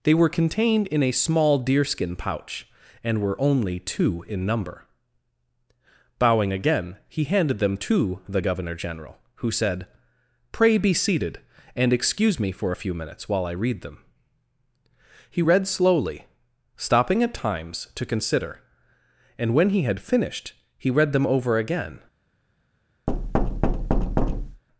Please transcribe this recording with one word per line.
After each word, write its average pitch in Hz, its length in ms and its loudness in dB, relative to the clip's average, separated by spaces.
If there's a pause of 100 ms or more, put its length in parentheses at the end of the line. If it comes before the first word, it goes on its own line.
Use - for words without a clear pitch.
They 156 100 4
were 165 160 4
contained 214 580 2
in 147 160 0
a 127 80 2
small 151 480 2
deerskin 127 560 0
pouch, - 520 -8 (360)
and 110 180 0
were 98 180 0
only 123 400 0
two 87 480 -2
in 95 180 -4
number. 104 380 -4 (1400)
Bowing 113 320 4
again, 95 460 -2 (120)
he 156 140 -4
handed 143 360 0
them 98 180 2
to 98 500 0
the 95 140 -2
Governor 90 360 -2
General, 82 420 -10 (180)
who - 160 -4
said: 92 360 -2 (640)
"Pray 226 260 4
be 185 160 2
seated, 202 460 -2 (360)
and 123 180 4
excuse 196 460 0
me 98 120 0
for 92 200 -4
a 90 120 -4
few 92 120 -2
minutes 80 340 -10
while 95 180 0
I 87 60 -4
read 101 300 -2
them." 123 180 -14 (1300)
He 170 120 -2
read 175 280 4
slowly, 151 580 2 (520)
stopping 151 460 2
at 233 100 -2
times 82 640 -6
to - 100 -6
consider, - 560 -2 (760)
and 113 160 -2
when 175 160 4
he 190 140 2
had 101 160 0
finished - 540 -2 (240)
he 131 140 -2
read 147 220 2
them 139 120 2
over 123 320 2
again. 110 440 -4 (2750)